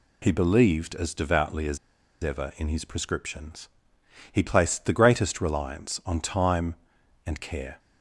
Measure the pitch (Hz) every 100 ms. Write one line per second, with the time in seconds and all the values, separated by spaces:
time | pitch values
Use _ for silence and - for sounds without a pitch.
0 | _ _ - 85 87 107 117 80 82 -
1 | 85 - 76 80 76 78 76 71 _ _
2 | _ _ 78 71 71 - 78 78 - 85
3 | - 82 - - 78 - - _ _ _
4 | _ - - 101 92 98 87 - - 92
5 | 117 120 95 - 85 76 67 78 - -
6 | - 82 - 98 90 87 85 - _ _
7 | _ _ - 78 - 78 65 - _ _